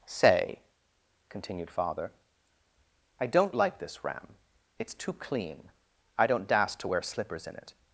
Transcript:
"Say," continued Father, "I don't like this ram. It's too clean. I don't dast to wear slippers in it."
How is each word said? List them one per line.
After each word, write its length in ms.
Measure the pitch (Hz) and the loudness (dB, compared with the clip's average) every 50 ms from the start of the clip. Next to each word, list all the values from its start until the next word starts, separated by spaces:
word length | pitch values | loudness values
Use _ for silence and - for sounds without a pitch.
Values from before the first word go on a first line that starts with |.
| _ | _
"Say," 540 | - - - - 113 92 85 - - - - _ _ _ _ _ _ _ _ _ _ _ _ _ _ | -14 -2 6 6 8 8 6 2 -2 -8 -14 _ _ _ _ _ _ _ _ _ _ _ _ _ _
continued 400 | - 98 - - 98 87 85 87 | -12 -12 -10 -8 -8 -8 -8 -6
Father, 420 | - - 90 85 82 82 85 85 _ _ _ _ _ _ _ _ _ _ _ _ _ _ _ _ _ _ _ _ _ _ | -4 -4 -2 -2 -4 -6 -8 -10 _ _ _ _ _ _ _ _ _ _ _ _ _ _ _ _ _ _ _ _ _ _
"I 80 | 127 | -6
don't 260 | 120 107 - 196 196 - | 2 4 4 4 4 2
like 260 | 120 101 92 - - | 2 2 2 0 -6
this 240 | 85 80 - - - | -12 -12 -12 -8 -8
ram. 320 | 71 67 - - - 107 _ _ _ _ _ _ _ _ _ | -8 -8 -8 -12 -18 -20 _ _ _ _ _ _ _ _ _
It's 140 | 226 - - | -12 -12 -10
too 200 | - - - 180 | -8 -8 -8 -8
clean. 580 | - - - 143 120 95 78 - - - - _ _ _ _ _ _ _ _ _ | -8 -8 -6 -4 -4 -4 -6 -10 -14 -18 -20 _ _ _ _ _ _ _ _ _
I 100 | - 110 | 2 4
don't 200 | 120 127 113 98 | 4 4 0 2
dast 320 | - 117 104 101 95 - - | 2 2 2 2 0 -2 -8
to 80 | - | -4
wear 160 | 98 90 87 | -2 -2 -2
slippers 440 | - - - - 104 - 87 80 - | -2 -4 -6 -6 -6 -6 -8 -10 -10
in 100 | 80 - | -12 -14
it." 180 | - - - _ _ _ _ | -14 -18 -20 _ _ _ _